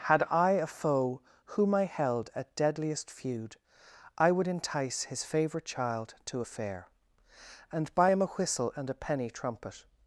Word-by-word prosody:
Had 155 Hz, 0 st, +7 dB
I 175 Hz, +3 st, +6 dB
a 190 Hz, -5 st, +2 dB
foe 135 Hz, -5 st, 0 dB, 0.2 s
whom 205 Hz, -1 st, +3 dB
I 195 Hz, -, +5 dB
held 125 Hz, -, -1 dB
at 135 Hz, 0 st, -8 dB
deadliest 155 Hz, 0 st, 0 dB
feud, 115 Hz, -4 st, -7 dB, 0.6 s
I 165 Hz, +2 st, +7 dB
would 185 Hz, +1 st, +2 dB
entice 150 Hz, -8 st, -1 dB
his 130 Hz, -3 st, -4 dB
favourite 155 Hz, 0 st, -1 dB
child 115 Hz, -3 st, -4 dB
to 125 Hz, -, -4 dB
a 115 Hz, -, -4 dB
Fair, 100 Hz, -7 st, -8 dB, 0.8 s
and 155 Hz, -2 st, -3 dB
buy 180 Hz, +1 st, +7 dB
him 190 Hz, 0 st, +5 dB
a 190 Hz, -, +3 dB
Whistle 155 Hz, -, 0 dB
and 135 Hz, -2 st, -4 dB
a -, -, -12 dB
Penny 130 Hz, -7 st, -2 dB
trumpet. 120 Hz, -5 st, -8 dB
150 Hz, 165 wpm, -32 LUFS, 125-165 Hz, 0.8 s, Had